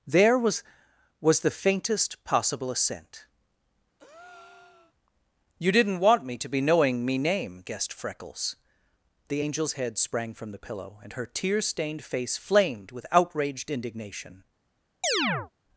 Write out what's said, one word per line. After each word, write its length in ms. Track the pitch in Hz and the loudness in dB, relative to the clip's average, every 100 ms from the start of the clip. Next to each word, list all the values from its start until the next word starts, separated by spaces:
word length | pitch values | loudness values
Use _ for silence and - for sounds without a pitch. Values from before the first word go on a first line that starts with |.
| - | 4
There 300 | 156 214 254 | 6 6 6
was 260 | 233 - - - _ _ _ _ | 2 -2 -10 -20 _ _ _ _
was 220 | 156 156 | 2 4
the 100 | 156 | 0
faintest 720 | - 190 190 - 202 - - | 2 0 0 -2 -2 -2 -4
possible 480 | - 131 - 127 127 | 0 2 2 -2 -4
assent. 560 | 123 - 90 80 - - _ _ _ _ _ _ _ 523 640 719 698 698 698 359 679 330 _ _ _ _ _ _ _ | -2 -2 -4 -12 -20 -20 _ _ _ _ _ _ _ -20 -20 -20 -20 -20 -20 -20 -20 _ _ _ _ _ _ _ _
"You 140 | 175 | 2
didn't 280 | 202 208 180 | 4 2 4
want 220 | 196 233 | 4 4
me 140 | 127 120 | 0 -8
to 140 | 131 | -2
be 100 | 135 | 0
knowing 460 | 139 170 139 123 123 | 4 6 4 2 0
me 100 | 131 | 0
name," 460 | 151 196 110 90 | 0 -2 -4 -10
guessed 320 | - 104 - | -10 -8 -8
Freckles. 640 | - 113 - 82 - - - _ _ _ _ _ _ _ | -6 -8 -8 -14 -8 -8 -8 _ _ _ _ _ _ _
The 120 | 143 | -2
Angel's 360 | 147 147 156 | -2 -2 -4
head 260 | - 123 107 | -2 -4 -2
sprang 340 | - 120 113 | -2 -2 -4
from 160 | 110 110 | -8 -10
the 80 | 101 | -10
pillow 420 | - 104 95 104 | -8 -8 -8 -14
and 100 | 104 | -12
her 140 | - 117 | -8 -8
tear 340 | - 190 208 | -4 0 0
stained 420 | - - 151 156 | -2 -4 -4 -6
face 340 | - 131 120 - | -6 -4 -4 -6
flamed 520 | - 202 185 110 98 | 4 4 4 -4 -12
with 160 | 123 - | -14 4
outraged 580 | 175 175 151 143 131 - | 4 4 -2 -2 -4 -4
indignation. 760 | 135 117 107 104 - - 95 _ _ _ _ _ _ 698 427 247 151 - _ _ | -4 -4 -8 -10 -12 -14 -18 _ _ _ _ _ _ -2 0 0 0 -6 _ _